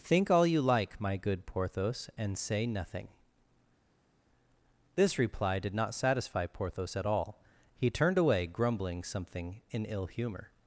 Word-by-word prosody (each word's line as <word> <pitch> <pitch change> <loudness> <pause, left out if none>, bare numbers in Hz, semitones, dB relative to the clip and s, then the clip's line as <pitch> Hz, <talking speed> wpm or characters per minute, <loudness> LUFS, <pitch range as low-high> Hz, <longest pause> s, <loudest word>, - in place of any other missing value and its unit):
"Think 190 +4 +4
all 170 -1 +8
you 160 -2 +4
like, 120 -8 +2
my 100 -2 -1
good 95 -1 -3
Porthos, 95 +6 -3
and 100 -4 -3
say 110 +2 -1
nothing." 100 -8 -5 1.9
This 190 -3 +4
reply 100 -5 +1
did 100 0 -5
not 110 +1 -1
satisfy 125 -10 0
Porthos 95 0 -6
at 95 - -3
all. 105 0 -1 0.4
He 125 - +1
turned 175 +5 +3
away 95 - +4
grumbling 95 -3 -1
something 90 +1 -7
in 110 -2 -4
ill 100 -4 -5
humor. 115 0 -6
105 Hz, 145 wpm, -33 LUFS, 95-120 Hz, 1.9 s, all